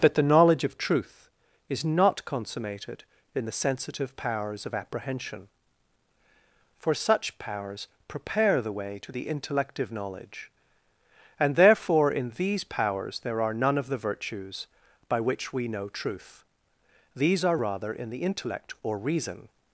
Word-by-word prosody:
But 155 - +7
the 150 - +5
knowledge 160 +3 +8
of - - -2
truth - - -1 0.4
is - - -2
not 180 +5 +4
consummated 105 -6 -6 0.3
in - - -1
the 110 - -6
sensitive 135 0 -2
powers 105 -3 -4
of - - -8
apprehension: 125 +5 -6 1.3
for - - +1
such - - +2
powers 100 -1 -8 0.2
prepare 210 - +2
the 110 - -4
way 100 0 -7
to - - -11
the 125 -1 -6
intellective 140 -4 -3
knowledge. 100 -4 -9 0.9
And 145 -2 +3
therefore 175 -6 +8
in 120 -3 -3
these 195 +4 -1
powers 100 -2 -2
there 115 -2 -2
are 110 0 0
none 135 +5 +2
of 135 -2 -2
the 135 - -1
virtues, 100 -3 -6 0.4
by 120 - +1
which 130 +3 -2
we 125 -2 -2
know 100 -3 -5
truth: 100 - -8 0.7
these 175 +7 +3
are 170 -2 +4
rather 105 -3 -3
in 115 - -8
the 125 +3 -8
intellect 190 +2 -4
or 110 -1 -3
reason. 140 +5 -3
125 Hz, 145 wpm, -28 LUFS, 105-150 Hz, 1.3 s, knowledge